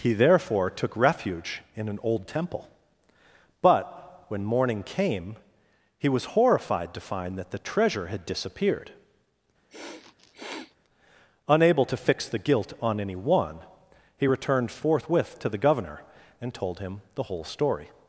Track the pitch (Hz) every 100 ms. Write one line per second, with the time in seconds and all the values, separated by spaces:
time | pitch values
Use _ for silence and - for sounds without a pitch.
0 | 123 107 135 180 - 104 92 - 117 107
1 | 131 165 101 85 - - - - 107 101
2 | 113 113 95 151 175 - - _ _ _
3 | _ _ _ _ _ _ 185 120 - -
4 | - - - 104 101 123 127 107 95 -
5 | 196 101 87 110 _ _ _ _ _ _
6 | 143 127 - 208 247 185 - 92 87 -
7 | - 98 90 95 92 - - - 220 107
8 | 87 104 87 92 95 - 196 147 - -
9 | _ _ _ _ _ _ _ - 320 -
10 | - _ _ - - 285 - _ _ _
11 | _ _ _ _ - 151 165 156 127 131
12 | - 135 - 113 - 127 98 - 113 104
13 | 101 92 113 175 85 80 - - _ -
14 | _ _ 139 131 - 131 117 - 151 151
15 | - 165 117 - 120 101 139 143 85 76
16 | - - - _ 120 - 95 87 95 98
17 | _ - 127 90 78 - 143 87 76 -